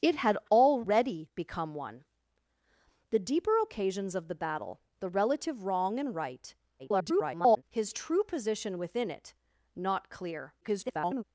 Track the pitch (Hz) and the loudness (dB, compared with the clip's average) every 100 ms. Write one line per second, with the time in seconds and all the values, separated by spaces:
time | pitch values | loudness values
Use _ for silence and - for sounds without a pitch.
0 | 320 311 226 202 _ 220 269 269 185 214 | 2 2 0 0 _ 6 6 4 2 2
1 | 247 170 156 - 160 180 160 147 127 117 | 2 -4 -10 -10 -8 -6 -6 -6 -10 -12
2 | _ _ _ _ _ _ _ _ _ _ | _ _ _ _ _ _ _ _ _ _
3 | _ 220 185 311 427 440 440 - 190 190 | _ -2 2 0 2 2 2 -2 -2 -2
4 | 196 180 165 160 160 151 95 90 _ _ | -4 -6 -6 -6 -4 -4 -6 -14 _ _
5 | 190 185 220 294 330 254 190 185 190 233 | -4 0 2 0 -2 -6 -2 0 0 -2
6 | 285 165 147 127 - _ _ _ 135 196 | -4 -4 -6 -10 -18 _ _ _ 0 0
7 | 160 392 156 165 240 220 _ 226 208 - | 2 0 0 4 6 6 _ -4 -4 -6
8 | - 349 427 320 214 214 214 180 175 240 | 0 0 0 -2 -2 -2 -4 -4 -4 -2
9 | 220 147 - _ _ _ _ - 190 190 | -4 -6 -14 _ _ _ _ -4 -2 -2
10 | _ - 180 151 135 _ - 202 254 160 | _ -10 -8 -8 -12 _ -4 -2 -2 -2
11 | 170 269 - | -2 -2 -4